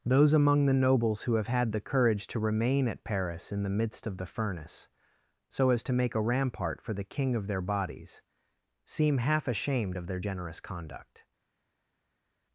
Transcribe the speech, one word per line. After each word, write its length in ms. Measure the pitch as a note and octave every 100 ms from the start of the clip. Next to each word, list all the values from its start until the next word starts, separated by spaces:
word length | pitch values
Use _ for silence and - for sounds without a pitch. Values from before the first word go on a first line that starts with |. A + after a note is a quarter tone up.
Those 280 | A#2+ C3+ D3+
among 320 | D3+ D3 C#3+
the 80 | C#3
nobles 500 | C3+ C3 C3 A2+ G#2+
who 120 | -
have 100 | A2
had 280 | G#2+ B2 A#2+
the 80 | G#2
courage 440 | - C#3 A#2+ G#2 -
to 120 | A#2
remain 480 | G#2+ A2 A#2+ C#3 B2+
at 160 | -
Paris 480 | - G2+ F2+ E2+ -
in 100 | G2+
the 80 | G2+
midst 380 | G2+ A2+ - A2
of 100 | F#2
the 80 |
furnace, 640 | F#2 - G#2+ F2 D2+ - - _ _ _ _ _ _
so 220 | - C3
as 140 | A#2+
to 100 | -
make 220 | B2 B2
a 80 | A2+
rampart 580 | G#2+ B2+ C3 - F2 -
for 140 | -
the 100 | G2+
King 320 | G2 - C3+ A#2+
of 120 | G2
their 120 | F#2+
bodies, 640 | F#2 G2+ F#2 C2 - - _ _ _ _ _ _ -
seem 320 | - D3+ C3+
half 280 | B2 D#3 C#3+
ashamed 520 | A#2 - C3+ G2 F2+
of 100 | F2
their 140 | F#2
generous 420 | G2 F#2 F2 E2+
conduct. 680 | - F2 D#2+ C2 - - _ _ _ _ _ _ _ _ _ _ _ _ _